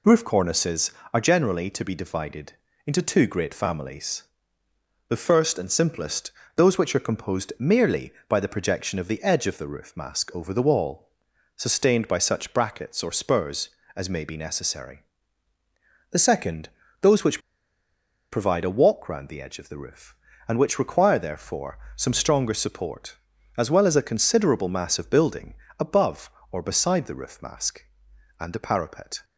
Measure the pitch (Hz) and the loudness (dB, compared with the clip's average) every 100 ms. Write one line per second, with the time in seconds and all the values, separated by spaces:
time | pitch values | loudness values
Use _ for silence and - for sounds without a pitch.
0 | 208 226 - 104 87 82 87 82 - - | 6 4 4 2 2 0 -2 -2 -4 -6
1 | - 117 113 175 123 87 92 - 95 87 | -2 0 4 4 2 -2 -4 -6 -8 -6
2 | 92 82 76 76 71 _ _ _ - 143 | -6 -6 -6 -10 -16 _ _ _ -4 -2
3 | - 190 123 90 80 - 95 80 65 69 | 2 4 4 2 -4 -2 -4 -4 -8 -10
4 | - - _ _ _ _ _ _ _ _ | -10 -10 _ _ _ _ _ _ _ _
5 | _ 117 - 165 160 - 92 - 165 - | _ -4 4 4 2 -4 -2 0 0 0
6 | 78 - - _ - - 180 185 160 131 | -6 -6 -8 _ -6 4 4 4 0 0
7 | - 113 - 95 - - 135 233 196 80 | -2 -4 -2 -4 -4 -4 2 4 4 0
8 | 64 _ _ 104 95 107 98 90 - 95 | -4 _ _ 0 0 -2 -2 -2 -2 -6
9 | 90 110 202 160 98 - 73 73 - - | -4 -2 2 2 0 -4 -10 -10 -12 -14
10 | 69 - - 87 90 98 135 127 73 67 | -8 -6 -6 -8 -4 0 2 2 0 -8
11 | _ _ _ _ _ - - - 135 120 | _ _ _ _ _ -8 -4 2 2 2
12 | 107 90 - 104 - 127 110 - - - | 0 0 0 -2 -2 -2 -2 -6 -10 -8
13 | 85 - - 127 73 71 - _ _ - | -4 -6 0 0 0 -6 -8 _ _ -10
14 | 92 85 76 80 80 - - 73 64 69 | -6 -6 -6 -10 -6 -4 -4 -6 -12 -18
15 | _ _ _ _ _ _ _ _ _ _ | _ _ _ _ _ _ _ _ _ _
16 | _ - - 220 95 82 - _ _ _ | _ 2 4 2 0 -6 -12 _ _ _
17 | 190 208 156 - _ _ _ _ _ _ | 6 6 4 -2 _ _ _ _ _ _
18 | _ _ _ 120 98 85 90 101 175 220 | _ _ _ -2 0 0 -2 4 4 4
19 | - 76 71 73 65 - - 73 65 - | -8 -10 -10 -14 -14 -16 -14 -14 -14 -18
20 | - _ _ _ - 117 139 - 135 - | -20 _ _ _ -4 2 2 0 0 4
21 | 202 135 82 76 - 76 69 - - - | 4 4 0 -8 -8 -10 -10 -12 -18 -4
22 | - - - 143 120 104 - - 87 60 | 0 0 2 2 2 -2 -4 -4 -8 -8
23 | - - _ _ _ - 120 175 202 151 | -16 -20 _ _ _ -4 2 4 6 4
24 | - 113 - 226 202 113 92 92 87 - | 2 0 2 4 4 2 0 -2 -2 -4
25 | - 139 156 73 - - - - - 202 | 2 2 2 -4 -14 -20 -20 -8 0 2
26 | 139 73 - _ _ 92 87 95 175 185 | 2 -2 -18 _ _ -6 -2 0 2 0
27 | - 67 65 - - - - - _ _ | -2 -10 -12 -14 -16 -8 -8 -8 _ _
28 | _ - _ _ 85 107 - 104 78 - | _ -20 _ _ -8 -8 -2 -2 -2 -12
29 | - - _ | -14 -16 _